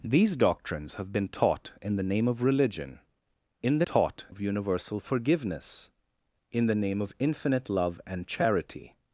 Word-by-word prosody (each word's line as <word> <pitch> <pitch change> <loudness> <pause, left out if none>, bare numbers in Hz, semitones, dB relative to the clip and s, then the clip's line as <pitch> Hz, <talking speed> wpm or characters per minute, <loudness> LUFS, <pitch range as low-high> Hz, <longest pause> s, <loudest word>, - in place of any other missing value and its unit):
These 175 - +5
doctrines 75 - 0
have 100 -1 -8
been 100 -1 0
taught - - 0
in 105 +1 -2
the 95 -1 -1
name 110 +4 +2
of 120 -1 0
religion, 120 - +1 0.6
in 135 +5 +3
the 170 - +4
taught 175 - +2
of 95 - -19
universal 100 0 -2
forgiveness, 125 - -1 0.6
in 120 -1 +2
the 110 - +3
name 100 -1 0
of 100 -1 -4
infinite 135 -3 0
love 90 -3 0
and 90 -2 -6
charity. - - -1
105 Hz, 160 wpm, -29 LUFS, 95-130 Hz, 0.6 s, These